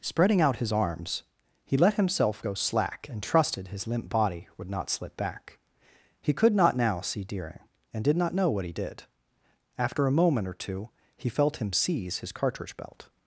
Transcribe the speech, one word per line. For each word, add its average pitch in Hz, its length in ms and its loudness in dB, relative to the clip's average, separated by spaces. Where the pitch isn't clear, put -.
Spreading 190 400 4
out 139 160 4
his 110 140 -2
arms, 90 520 -2
he - 140 0
let 185 160 6
himself 143 500 0
go 101 140 -4
slack - 560 -2
and 110 120 -6
trusted 101 460 2
his 98 200 -6
limp 117 200 -2
body 95 480 0
would 92 140 -10
not 95 200 -4
slip - 260 -6
back. - 420 -6
He 147 120 0
could 220 200 4
not 175 220 4
now 110 260 2
see - 220 -6
Deering 90 360 -8
and 110 120 -4
did 147 120 4
not 175 180 0
know 185 160 2
what 101 140 0
he 87 80 -6
did. 90 320 -6
After 127 280 0
a 131 60 2
moment 143 360 2
or 90 60 -6
two 98 360 -6
he 120 120 -4
felt - 280 0
him 101 160 -2
seize 101 460 -2
his - 120 -10
cartridge - 460 -4
belt. - 320 -16